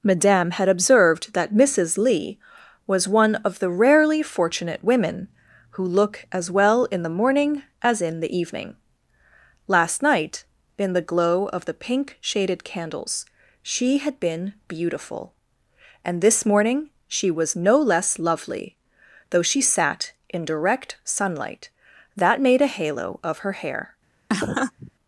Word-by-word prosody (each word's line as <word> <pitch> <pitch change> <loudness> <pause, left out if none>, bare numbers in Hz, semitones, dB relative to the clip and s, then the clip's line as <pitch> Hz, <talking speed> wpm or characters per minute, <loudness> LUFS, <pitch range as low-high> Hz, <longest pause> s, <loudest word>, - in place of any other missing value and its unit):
Madame 190 -2 +4
had 190 +1 -1
observed 185 -1 +5
that 180 +2 -2
Missus 215 -8 +3
Lee 230 +6 0 0.5
was 190 -1 +1
one 220 +1 +4
of 205 -3 -4
the 185 - -1
rarely 305 - +5
fortunate 170 - -3
women 220 -4 0 0.4
who 185 - -5
look 205 +3 0
as 185 0 -4
well 205 +6 +4
in 185 -3 -5
the 165 +1 -5
morning 280 +5 +1 0.2
as 240 -5 +1
in 165 -1 -4
the 160 - -4
evening. 170 -2 -6 0.9
Last 170 +1 +2
night, 285 - 0 0.3
in 195 -2 -2
the 180 - +1
glow 175 +3 0
of 180 -1 -8
the 165 - -6
pink 270 - -5
shaded 190 -4 -2
candles, 165 -4 -7 0.4
she 260 +3 0
had 285 -2 -5
been 175 +3 -4 0.2
beautiful, 170 -1 -7 0.7
and 175 -1 -4
this 220 +3 +5
morning 225 +8 +2 0.2
she 190 - 0
was 165 +1 -1
no 210 - +4
less 180 - +2
lovely, 165 -1 -4 0.5
though 175 -1 +2
she 275 +10 +2
sat 485 - +2 0.2
in 175 -3 -7
direct 160 +11 -2
sunlight - - -4 0.4
that - - +3
made 255 0 +4
a 285 - +5
halo 160 - -6
of 160 -2 -5
her 195 -1 -5
hair. - - -8
195 Hz, 140 wpm, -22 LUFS, 175-245 Hz, 0.9 s, observed